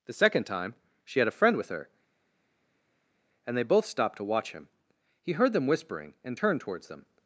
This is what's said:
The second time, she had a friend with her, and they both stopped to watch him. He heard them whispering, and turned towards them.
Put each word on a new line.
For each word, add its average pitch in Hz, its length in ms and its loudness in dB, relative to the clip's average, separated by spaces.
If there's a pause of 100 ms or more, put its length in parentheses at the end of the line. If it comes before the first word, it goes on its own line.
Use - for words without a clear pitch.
The 117 80 -12
second 190 320 2
time, 95 280 -4 (320)
she - 140 -2
had 120 80 4
a 110 100 -4
friend 220 180 6
with 110 140 -4
her, 82 200 -8 (1600)
and 120 120 -2
they 120 60 0
both 190 200 4
stopped - 340 -2
to 104 60 -6
watch 107 280 -2
him. 76 160 -16 (540)
He 175 100 -6
heard 226 200 2
them 151 140 0
whispering, 82 560 -4
and 123 160 -8
turned 180 260 0
towards 90 280 -10
them. 71 180 -16 (200)